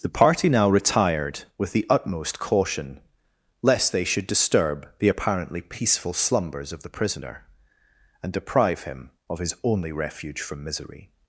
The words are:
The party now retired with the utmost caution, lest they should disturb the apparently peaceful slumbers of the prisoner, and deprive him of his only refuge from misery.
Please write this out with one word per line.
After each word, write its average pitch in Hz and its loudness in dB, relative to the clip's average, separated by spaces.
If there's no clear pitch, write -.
The - -2
party 165 6
now 110 6
retired 87 2
with 98 -2
the 110 2
utmost 87 0
caution, 78 -2
lest 120 2
they 92 0
should 95 -2
disturb 78 2
the 104 4
apparently 92 -2
peaceful - -4
slumbers 73 -2
of 80 -12
the - -14
prisoner, 67 -4
and 95 -6
deprive 98 2
him 67 -12
of 85 -6
his 87 -4
only 95 0
refuge 76 -6
from 71 -10
misery. 76 -12